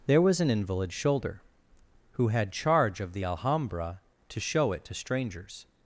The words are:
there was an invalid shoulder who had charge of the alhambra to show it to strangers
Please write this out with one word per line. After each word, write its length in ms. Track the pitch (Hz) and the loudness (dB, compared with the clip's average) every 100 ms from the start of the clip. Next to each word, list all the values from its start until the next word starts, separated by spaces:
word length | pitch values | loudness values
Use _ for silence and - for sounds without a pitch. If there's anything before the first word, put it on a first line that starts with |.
there 160 | - 147 | 4 4
was 180 | 185 175 | 6 4
an 100 | 160 | 2
invalid 440 | 107 95 92 92 | 2 0 -2 -2
shoulder 480 | - 143 143 - - _ _ _ _ _ _ _ | -2 0 0 -4 -10 _ _ _ _ _ _ _
who 160 | - 117 | 0 2
had 240 | 113 101 | 2 -2
charge 480 | - 156 165 117 92 | -2 2 4 4 0
of 120 | 95 | -8
the 120 | 95 | -4
alhambra 760 | 92 87 123 160 123 87 85 90 _ _ _ | -4 -2 -2 -2 -2 -4 -6 -8 _ _ _
to 100 | 113 | -8
show 340 | - 160 131 | -2 0 2
it 120 | 87 | 0
to 100 | - | -6
strangers 720 | - - 131 123 87 95 - - _ | -12 -4 -4 -4 -8 -16 -20 -20 _